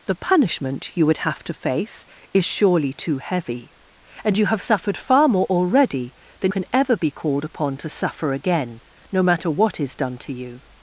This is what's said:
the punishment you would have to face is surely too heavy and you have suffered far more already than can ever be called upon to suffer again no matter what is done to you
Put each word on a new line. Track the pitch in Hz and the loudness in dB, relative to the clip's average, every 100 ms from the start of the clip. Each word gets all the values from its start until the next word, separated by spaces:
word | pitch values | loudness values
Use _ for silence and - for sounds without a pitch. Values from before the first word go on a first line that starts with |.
| - | -4
the | |
punishment | 185 - 359 214 - 131 139 - - | -4 2 2 4 0 -4 -4 -6 0
you | |
would | 156 160 | 2 2
have | 160 - | -2 -6
to | - | -10
face | - 147 131 208 - - - - | -6 -2 -2 -4 -10 -18 -20 -2
is | 196 | 0
surely | 175 - 202 175 143 | 0 2 4 4 0
too | - - 139 | -4 -4 -4
heavy | - 180 - 120 120 _ - _ - - | -2 -4 -4 -8 -10 _ -20 _ -20 -4
and | 214 190 | 0 2
you | 208 | 2
have | 202 | 0
suffered | - 220 - 185 | 0 0 0 -6
far | - 269 302 | 2 4 4
more | 196 190 | 2 2
already | 180 180 247 277 135 123 - - - | 0 4 4 2 0 -6 -12 -20 -4
than | 190 | -2
can | 190 - | -2 0
ever | 262 277 220 | 0 2 0
be | 151 | 0
called | - 160 139 | -2 -2 -2
upon | 156 - 143 135 | -4 -4 -4 -2
to | 156 | -8
suffer | - 175 - 151 | -4 -4 -2 -2
again | 135 185 170 120 113 - _ - | 0 0 0 -2 -10 -20 _ -4
no | 190 | 2
matter | 180 170 175 | 2 2 0
what | 151 214 - | 2 0 0
is | 139 - | -6 -2
done | 131 123 | -4 -4
to | - | -8
you | 127 123 123 - - | -8 -10 -14 -20 -20